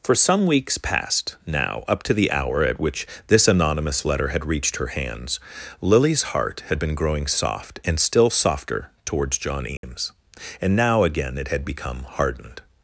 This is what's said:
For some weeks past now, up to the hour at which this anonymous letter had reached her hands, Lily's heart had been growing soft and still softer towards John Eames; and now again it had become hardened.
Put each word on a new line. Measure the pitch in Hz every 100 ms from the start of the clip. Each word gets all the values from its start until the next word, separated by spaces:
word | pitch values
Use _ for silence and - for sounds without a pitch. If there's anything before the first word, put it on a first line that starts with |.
For | -
some | 123 - 196 185
weeks | 139 131 -
past | - 71 - - - -
now, | - 73 50 55 -
up | 104
to | -
the | 107 95
hour | 73 64 71
at | 69 58
which | 78 - - - -
this | 107 -
anonymous | 92 78 76 76 71
letter | 76 69 69
had | - 78
reached | 78 - -
her | 64
hands, | - 64 57 62 - - - - -
Lily's | 92 110 151 151 -
heart | - 53 - -
had | 76
been | 80
growing | 76 76 76 73
soft | - - 52 - -
and | - 82
still | - 117 117
softer | - 90 69 - 55 - _
towards | - 76 69 -
John | 71 69 62
Eames; | 71 64 - - _ _ - - -
and | 95
now | 101 120 113
again | 87 78 65 65
it | 71
had | 71 67
become | 64 65 64
hardened. | 64 - 69 64 - - _ _